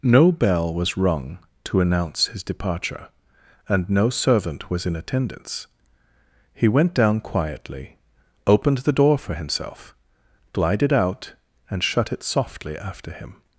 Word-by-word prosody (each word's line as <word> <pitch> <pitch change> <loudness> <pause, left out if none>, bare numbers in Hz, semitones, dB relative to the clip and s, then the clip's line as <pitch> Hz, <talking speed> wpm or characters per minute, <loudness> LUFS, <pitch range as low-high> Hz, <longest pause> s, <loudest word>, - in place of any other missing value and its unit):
No 135 +8 +8
bell 85 - +1
was 90 +2 -2
rung 90 -3 -1 0.2
to 95 - +1
announce 90 -3 +1
his - - -9
departure, 90 -3 -5 0.6
and 90 -1 0
no 100 +3 +4
servant 110 - 0
was 90 0 -3
in 85 -2 -2
attendance. 130 +9 -5 0.9
He 115 - +3
went 155 +10 +3
down 110 -3 +3
quietly, 75 -8 -6 0.5
opened 115 +7 +4
the 140 +4 +1
door 145 +1 +5
for 85 - -7
himself, 75 -2 -6 0.6
glided 140 +9 +1
out, 95 -9 0 0.4
and - - -2
shut - - +1
it - - -6
softly 75 0 -3
after - - -11
him. - - -16
95 Hz, 135 wpm, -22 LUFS, 85-130 Hz, 0.9 s, No